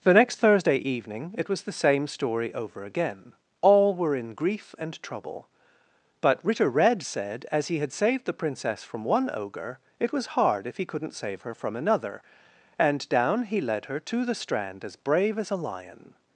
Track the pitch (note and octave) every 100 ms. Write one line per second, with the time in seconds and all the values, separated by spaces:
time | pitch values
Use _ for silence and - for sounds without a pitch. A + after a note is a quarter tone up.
0 | F#3+ F#3 B3 - A3 G3+ D#3+ C#3 C3+ B2
1 | G#2+ A2 E3 G#3+ - G3 - - D3+ C#3
2 | D3 - B2+ A2+ A#2 - A2 G2+ G2+ E3
3 | D#3+ G2 A#2 _ _ _ F#3+ G3+ G3+ F3+
4 | E3 C3+ A#2 G#2+ E3 G#3 - - D#3+ -
5 | - A#2 E2 - - _ _ _ _ _
6 | _ _ C#3+ - F#3 A3+ F3 B2 G3 A3+
7 | - - G2+ A#2 - D3+ D3 D#3+ C#3+ -
8 | G#3 C4 - E3+ D#3 C3 B2 G#2 - A#2
9 | A2 A3 C4 A2 G2+ F#2 F#2+ - _ _
10 | A#3+ C#4+ - - F3+ G#2 A2+ - F3+ D3+
11 | D#3 - G#2 F#2+ B2 A2+ A2+ A2 E3+ G3+
12 | G#2+ G#2 _ _ _ _ _ - D#3 C#3+
13 | - C3 B2+ A3 A3 G#3 B2+ G#2+ - C#3
14 | - A#3 B3 A#3 - A#2+ G2 F#2+ G#2+ -
15 | - D#3+ G#3 G#3 G3+ F#3+ C#3 F#2 F2+ -
16 | - _ _